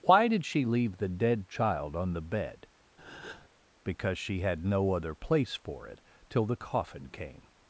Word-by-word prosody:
Why 195 +6 +9
did 215 -9 +2
she 145 -2 +1
leave 115 -4 +1
the 100 -1 -2
dead 105 +2 +1
child 75 -2 -1
on 90 +1 -2
the 85 -1 -5
bed? 80 - -5 1.2
Because - - -2
she 95 -2 -3
had 90 -3 -1
no 95 -1 +3
other 80 -3 -3
place 145 - +1
for - - -8
it - - -16 0.3
till 110 - +2
the 120 - -1
coffin 65 -10 -5
came. - - -12
100 Hz, 170 wpm, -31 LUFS, 85-120 Hz, 1.2 s, Why